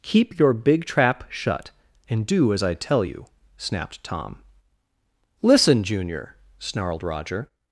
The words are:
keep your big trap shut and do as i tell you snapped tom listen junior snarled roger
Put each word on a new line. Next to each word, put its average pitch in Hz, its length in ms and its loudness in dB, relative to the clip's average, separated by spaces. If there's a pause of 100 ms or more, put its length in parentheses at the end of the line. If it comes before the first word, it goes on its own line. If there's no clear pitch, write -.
keep - 360 0
your 143 140 6
big 143 320 2
trap 127 440 0
shut - 400 -6 (400)
and 110 160 -2
do 135 280 2
as 98 100 0
i 90 100 0
tell 107 320 0
you - 220 -8 (320)
snapped - 440 -8
tom - 420 -10 (1000)
listen 170 420 6
junior 92 540 -6 (220)
snarled 90 420 -6
roger 85 480 -8 (220)